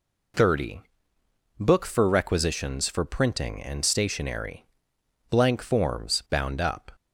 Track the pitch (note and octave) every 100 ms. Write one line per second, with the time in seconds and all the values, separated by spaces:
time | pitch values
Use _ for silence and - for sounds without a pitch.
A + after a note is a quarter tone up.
0 | _ _ _ - G#2 D2 B1 - _ _
1 | _ _ _ _ _ - G#2 F3+ - -
2 | G2+ F#2+ - F2 D#2+ - C#2+ C2+ - -
3 | E2 - C3 - A#1 G#2 - C#2+ - -
4 | G2+ - C#2 A1+ G#1+ G1+ _ _ _ _
5 | _ _ _ A#2 B2+ B2 - A#2+ D#2 A#1
6 | A1 - - D2+ C2+ C#2 E2+ - - -
7 | _